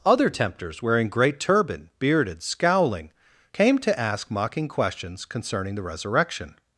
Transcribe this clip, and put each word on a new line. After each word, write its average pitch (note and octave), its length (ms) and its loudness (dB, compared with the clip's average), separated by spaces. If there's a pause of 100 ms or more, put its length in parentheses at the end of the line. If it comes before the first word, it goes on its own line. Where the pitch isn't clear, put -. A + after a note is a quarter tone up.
Other B3 280 4
tempters F2+ 500 -4
wearing A2+ 280 2
great C3+ 300 2
turban, B2 600 0
bearded, C3 420 0
scowling, D3 680 0 (400)
came C4 280 4
to G#3+ 200 0
ask G#2+ 320 -2
mocking A2+ 380 -2
questions F#2+ 560 -4
concerning G2 500 -6
the G2+ 80 -6
resurrection. F#2 720 -4 (240)